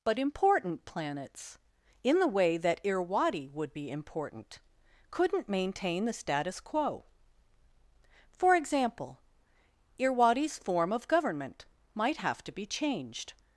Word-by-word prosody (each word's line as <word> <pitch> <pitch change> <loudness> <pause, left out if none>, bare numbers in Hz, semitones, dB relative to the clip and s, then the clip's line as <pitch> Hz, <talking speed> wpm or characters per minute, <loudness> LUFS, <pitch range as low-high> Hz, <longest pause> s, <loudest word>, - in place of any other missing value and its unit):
But 225 +1 +2
important 280 - +2
planets 145 -6 -9 0.4
in 275 +9 +5
the 370 - +5
way 180 - +3
that 170 0 0
Irwadi 190 - 0
would 150 -1 -6
be 145 -1 -9
important 145 -6 -9 0.5
couldn't 360 - 0
maintain 190 0 -1
the 230 - -1
status 180 -4 -2
quo. 305 -1 -2 1.3
For 365 -1 +6
example, 270 -7 -1 0.8
Irwadi's 260 +3 +4
form 175 0 0
of 235 +1 -3
government 155 - 0 0.3
might 235 +8 0
have - - -3
to - - -11
be 195 +2 -8
changed. 225 - -4
200 Hz, 120 wpm, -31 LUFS, -, 1.3 s, For